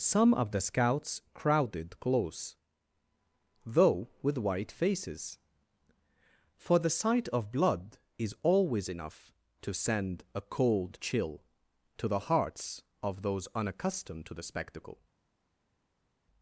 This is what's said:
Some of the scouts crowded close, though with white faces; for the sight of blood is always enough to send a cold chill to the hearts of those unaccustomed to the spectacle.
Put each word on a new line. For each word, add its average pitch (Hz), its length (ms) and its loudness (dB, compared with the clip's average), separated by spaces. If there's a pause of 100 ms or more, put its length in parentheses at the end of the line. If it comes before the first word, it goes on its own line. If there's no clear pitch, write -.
Some 233 320 6
of 123 160 2
the 104 120 0
scouts - 600 0 (140)
crowded 120 640 0
close, 117 560 0 (1080)
though 113 440 4 (160)
with 143 120 2
white 101 360 0
faces; - 680 -4 (1200)
for 175 220 2
the 165 100 0
sight 233 380 0
of 110 240 -2
blood 117 480 0 (180)
is 110 240 -4
always 156 460 2
enough 85 460 -10 (280)
to 101 120 -6
send 95 600 -2
a 98 80 -4
cold 104 600 0
chill 82 420 -4 (560)
to 117 100 -4
the 98 120 0 (100)
hearts - 540 -2 (180)
of 98 200 -4
those 98 340 -2
unaccustomed 98 720 -4
to 82 80 -10
the 85 80 -10
spectacle. - 560 -12 (1400)